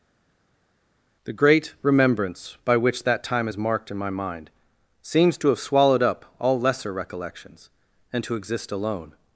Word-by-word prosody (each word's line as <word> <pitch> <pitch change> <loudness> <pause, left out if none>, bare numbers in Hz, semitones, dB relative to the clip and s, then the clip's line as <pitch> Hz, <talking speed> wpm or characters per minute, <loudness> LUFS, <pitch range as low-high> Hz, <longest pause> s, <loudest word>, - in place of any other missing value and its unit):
The - - -8
great 150 +2 +4
remembrance 125 -9 +2
by 120 -1 +4
which 125 +1 0
that 120 -1 +1
time 120 -2 -2
is 110 -2 -6
marked 110 -1 -3
in 100 - -8
my 100 0 -5
mind, 90 -5 -7 0.5
seems 170 +1 +3
to 145 - +1
have - - +3
swallowed 140 -3 +4
up 120 - 0 0.2
all 130 +1 +2
lesser 125 -5 -1
recollections, 90 -2 -11 0.4
and 120 -2 -3
to 115 - -5
exist 110 0 -6
alone. 100 -7 -5
115 Hz, 155 wpm, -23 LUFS, 100-130 Hz, 0.5 s, great